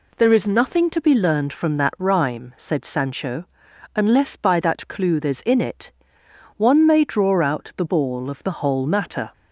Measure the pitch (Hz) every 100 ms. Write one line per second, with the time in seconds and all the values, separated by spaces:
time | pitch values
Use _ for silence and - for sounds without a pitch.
0 | _ - 226 226 208 202 262 339 339 330
1 | 311 254 180 151 143 - 160 147 143 -
2 | 185 190 135 120 127 - - 147 - 160
3 | 135 123 131 127 - _ _ - - -
4 | 208 254 277 - 190 175 170 - - -
5 | 185 156 147 135 - 254 127 - - _
6 | _ _ _ - - _ 220 294 320 311
7 | 302 220 196 190 143 151 - - 165 175
8 | 135 123 127 143 196 160 143 135 135 202
9 | - - 110 _ _